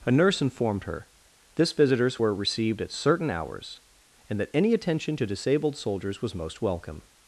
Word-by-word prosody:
A 120 - +1
nurse 175 +8 +6
informed 120 -8 -1
her - - -9 0.5
this 160 +1 +3
visitors 130 -5 +3
were 110 -2 +3
received 110 +2 0
at - - -5
certain 155 +1 +2
hours - - -8 0.5
and 105 - -4
that 100 - -3
any 205 +10 +4
attention 165 -8 0
to 125 - -1
disabled 140 +9 0
soldiers 100 -6 -5
was 120 -5 -4
most 80 -3 -8
welcome. - - -4
130 Hz, 175 wpm, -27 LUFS, 105-155 Hz, 0.5 s, nurse